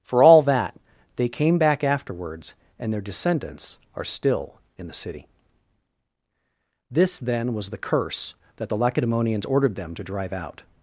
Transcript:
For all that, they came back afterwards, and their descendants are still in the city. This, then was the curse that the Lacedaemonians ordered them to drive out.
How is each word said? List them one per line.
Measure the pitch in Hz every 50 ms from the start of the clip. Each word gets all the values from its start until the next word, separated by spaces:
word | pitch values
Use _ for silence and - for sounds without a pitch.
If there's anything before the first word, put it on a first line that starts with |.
For | _ - 127 123 131
all | 160 165 160 143
that, | 139 135 123 98 82 _ - _ _ _ _ _ _ _
they | - 123 120
came | - - 147 160 175
back | 170 156 151 147 - -
afterwards, | 139 143 135 - - 92 87 90 80 80 82 80 - - _ _ _ _ _
and | 120 110 110
their | 107
descendants | 98 101 101 - - 175 175 151 - - - - - - - _ _ _ _
are | - 82
still | - - - - 135 120 82 69 - - _ _ _ _
in | - 87
the | 82
city. | - - - 98 80 76 - _ _ _ _ _ _ _ _ _ _ _ _ _ _ _ _ _ _ _ _ _ _ _ _ _ _ _ _ _ _ _ _ _
This, | 120 147 185 180 - -
then | 123 120 120 117 117 123
was | 117 107 101 -
the | 104
curse | - - - - 139 95 80 - - - - - _ _ _ _
that | - 113 -
the | 113
Lacedaemonians | 107 120 123 - 151 127 117 117 117 117 113 110 104 -
ordered | - 131 139 139 123 95
them | 101 90 80 85
to | 82
drive | 98 90 98 98 98 90
out. | 95 92 87 76 - - - _ _ _